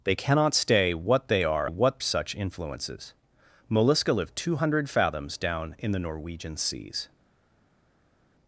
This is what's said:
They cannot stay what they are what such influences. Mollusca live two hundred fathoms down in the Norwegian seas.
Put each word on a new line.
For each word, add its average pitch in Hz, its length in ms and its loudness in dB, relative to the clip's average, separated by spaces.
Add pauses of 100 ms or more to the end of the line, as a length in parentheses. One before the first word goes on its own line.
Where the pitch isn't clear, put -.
They 95 120 2
cannot 147 400 2
stay 95 380 4
what 90 340 0
they 98 160 2
are 76 260 0
what 92 340 0
such - 360 -4
influences. 80 800 -8 (560)
Mollusca 123 440 4
live 90 200 -2
two 170 220 -2
hundred 151 360 0
fathoms 76 480 0
down 80 400 -4
in 107 140 -2
the 95 80 0
Norwegian 82 560 -8
seas. - 540 -8 (1400)